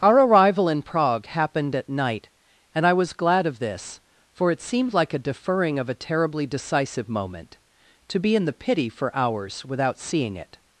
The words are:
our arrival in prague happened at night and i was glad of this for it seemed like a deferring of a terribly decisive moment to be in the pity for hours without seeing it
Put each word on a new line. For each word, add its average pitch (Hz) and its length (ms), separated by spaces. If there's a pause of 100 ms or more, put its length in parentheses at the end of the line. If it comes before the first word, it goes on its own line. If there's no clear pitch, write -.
our 214 160
arrival 202 500
in 151 140
prague 131 460
happened 151 480
at 127 120
night 131 420 (440)
and 160 140
i 180 60
was 180 200
glad 175 320
of 131 140
this 104 400 (320)
for 180 180
it 160 100
seemed 247 360
like 165 180
a 151 60
deferring 156 580
of 127 120
a 131 40
terribly 156 540
decisive 135 600
moment 95 520 (480)
to - 120
be 214 160
in 202 100
the 147 80
pity 165 360
for - 260
hours 113 480
without 131 360
seeing 120 360
it 80 220 (240)